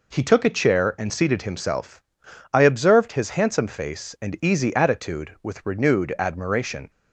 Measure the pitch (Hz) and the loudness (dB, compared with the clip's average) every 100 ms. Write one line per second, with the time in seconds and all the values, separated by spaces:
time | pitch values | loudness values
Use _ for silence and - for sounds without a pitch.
0 | _ - 135 240 233 - 120 92 95 - | _ -6 2 4 4 2 2 4 2 -2
1 | 107 - 165 117 104 90 95 67 - - | -8 -2 0 0 -2 -6 -4 -6 -8 -20
2 | _ _ - - - 131 143 120 160 226 | _ _ -20 -20 -2 4 4 6 4 4
3 | 226 - 110 - 214 - 110 - 73 78 | 4 -6 -4 -2 0 0 -4 -6 -8 -8
4 | - - 104 - 175 185 123 123 156 - | -14 -10 -8 -2 0 2 0 2 2 0
5 | - 78 76 - 110 - 104 98 147 113 | -4 -8 -10 -12 -12 -8 -8 -2 2 2
6 | 82 76 92 87 92 107 127 73 65 _ | 0 -4 -4 -4 -4 -4 -4 -12 -14 _
7 | _ | _